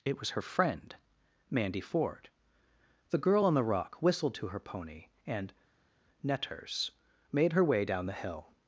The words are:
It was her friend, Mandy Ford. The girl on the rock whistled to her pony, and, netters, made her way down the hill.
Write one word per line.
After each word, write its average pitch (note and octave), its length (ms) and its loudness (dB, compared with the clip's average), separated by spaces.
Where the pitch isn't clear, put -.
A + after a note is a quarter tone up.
It - 160 -2
was - 120 -6
her G#2+ 100 -2
friend, - 540 -2
Mandy G2 320 0
Ford. - 480 -2
The D#3+ 80 2
girl G3+ 260 4
on E3+ 100 6
the B2+ 100 4
rock G2 360 0
whistled D#3 340 2
to G2+ 140 -6
her F#2+ 120 -6
pony, D#2+ 460 -12
and, G2+ 260 -6
netters, - 680 -6
made D#3 220 2
her F#3 100 4
way A#2 220 4
down F#2+ 260 -2
the F#2+ 140 -8
hill. E2 280 -8